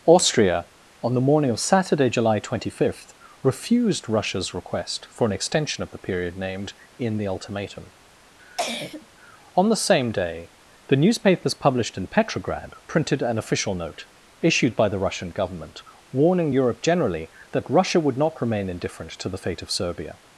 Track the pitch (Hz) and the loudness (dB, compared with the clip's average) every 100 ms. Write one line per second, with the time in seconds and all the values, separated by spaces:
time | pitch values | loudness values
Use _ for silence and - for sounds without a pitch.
0 | - 170 - - 98 87 - _ - _ | 8 6 6 4 4 4 -4 _ -20 _
1 | 123 123 131 151 139 107 - 190 185 160 | 0 2 4 4 2 0 2 2 4 2
2 | 127 123 113 107 - 113 - - 131 - | 2 2 2 0 -2 -6 -6 0 -2 -2
3 | - - - - 135 - - 240 233 156 | -16 -20 -20 -2 -2 -2 0 2 2 0
4 | - 107 - 98 87 90 - 92 - - | 0 -2 0 -4 -6 -8 -6 -6 -6 -10
5 | - - 113 95 - 156 147 - 90 - | -12 -2 -2 0 -2 -2 -2 -6 -8 -8
6 | - 92 90 85 95 95 101 - - - | -6 -4 -4 -6 -8 -6 -10 -14 -20 -6
7 | 120 107 101 92 - 98 95 - 87 _ | -4 -2 -4 -6 -8 -8 -8 -12 -18 _
8 | - _ _ _ - - - 233 - 311 | -20 _ _ _ -12 -8 -6 -6 -10 -12
9 | - _ - - - - 208 214 - 170 | -18 _ -20 -20 -4 0 2 0 2 2
10 | 120 104 87 82 85 _ - - - 135 | 2 -2 -4 -6 -14 _ -20 -20 0 4
11 | 175 233 202 170 143 - 147 123 110 - | 4 4 2 2 0 0 2 2 -2 -6
12 | 92 - 113 - 92 78 80 - - 165 | -2 0 0 -4 -6 -6 -8 -20 -2 -2
13 | 147 143 123 110 - 147 110 92 82 - | 0 -2 0 -2 -2 -2 -2 -4 -6 -10
14 | - _ _ _ 170 - 135 110 107 98 | -20 _ _ _ 0 2 0 2 0 2
15 | 92 - 90 95 90 92 - - - - | -2 -4 -8 -4 -6 -6 -12 -18 -20 -20
16 | _ 127 160 185 160 131 127 110 - 175 | _ 2 2 4 2 2 2 0 0 2
17 | 131 82 80 - - 131 - 147 190 180 | 0 -2 -8 -16 -6 -6 2 2 2 2
18 | 147 123 156 - 120 107 95 90 117 - | 2 0 -2 -2 -2 -2 -4 -6 -8 -10
19 | 85 - 107 92 101 85 95 - 90 85 | -16 -10 -8 -6 -6 -6 -6 -4 -4 -6
20 | 78 - - | -10 -14 -20